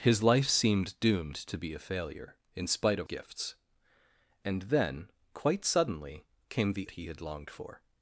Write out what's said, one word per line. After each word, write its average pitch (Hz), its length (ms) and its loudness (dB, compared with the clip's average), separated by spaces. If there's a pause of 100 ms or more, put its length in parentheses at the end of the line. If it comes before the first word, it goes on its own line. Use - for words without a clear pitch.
His 113 220 6
life 127 260 6
seemed 101 500 2
doomed 87 360 2
to - 240 -8
be 78 160 -6
a 73 40 -10
failure, 85 560 -8 (200)
in 92 100 -4
spite 104 320 2
of 90 100 -6
gifts. - 540 -10 (880)
And 95 200 -2
then, 98 480 0 (240)
quite - 300 0
suddenly, 76 600 -2 (240)
came 101 240 0
the 95 180 -6
he 82 160 -12
had 82 160 -10
longed 76 260 -8
for. - 340 -14 (180)